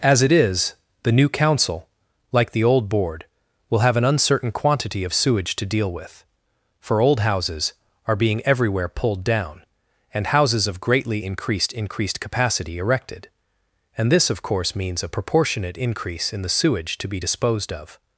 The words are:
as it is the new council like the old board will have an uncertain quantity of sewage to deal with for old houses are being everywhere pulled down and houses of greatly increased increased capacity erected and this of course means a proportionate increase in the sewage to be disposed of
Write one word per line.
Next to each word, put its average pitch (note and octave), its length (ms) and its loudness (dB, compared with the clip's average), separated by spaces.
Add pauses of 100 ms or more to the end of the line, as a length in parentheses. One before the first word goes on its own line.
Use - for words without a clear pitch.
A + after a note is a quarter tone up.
as C3+ 200 6
it C3+ 80 4
is A2 440 2 (280)
the B2 80 2
new C3+ 180 6
council C#3+ 580 0 (440)
like A#2+ 220 2
the A2 100 2
old A#2+ 260 4
board F2+ 360 -2 (440)
will A2+ 160 4
have B2 100 4
an A#2+ 100 4
uncertain C3+ 460 2
quantity A#2 520 0
of F2 100 -4
sewage G#2+ 440 0
to - 80 -4
deal G2+ 260 -2
with - 340 -14 (540)
for A2 200 0
old B2+ 200 4
houses F#2+ 540 -2 (340)
are A2 80 2
being A2 280 0
everywhere G#2 460 0
pulled G#2 340 -4
down F#2 380 -2 (500)
and G#2 160 -4
houses A#2+ 380 2
of F#2 160 -6
greatly A#2 420 0
increased F#2+ 480 -4
increased G#2+ 480 -4
capacity F2+ 600 -4
erected A#2 480 -4 (680)
and A2+ 160 2
this E3+ 200 4
of - 100 -4
course F#2 340 -4
means F2+ 280 -4
a F2 60 -8
proportionate G#2 680 -2
increase G#2 560 -4
in G2+ 80 -6
the F2+ 80 -6
sewage G2 480 0
to - 100 -8
be G2 120 -4
disposed A2 560 -2
of D#2 260 -14 (180)